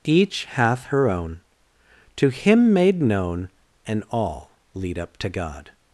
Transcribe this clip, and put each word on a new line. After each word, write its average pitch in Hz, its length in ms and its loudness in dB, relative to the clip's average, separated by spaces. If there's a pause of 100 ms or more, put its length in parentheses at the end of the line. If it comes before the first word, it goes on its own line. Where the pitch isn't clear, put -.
Each 180 420 2
hath 123 400 0
her 139 260 2
own, 82 300 -4 (760)
to 139 140 2
him 220 420 4
made 180 300 2
known, 92 480 -2 (360)
And 107 240 -4
all 101 480 -6 (160)
lead 90 240 -8
up 85 200 -12
to 101 120 -6
God. 80 420 -10 (220)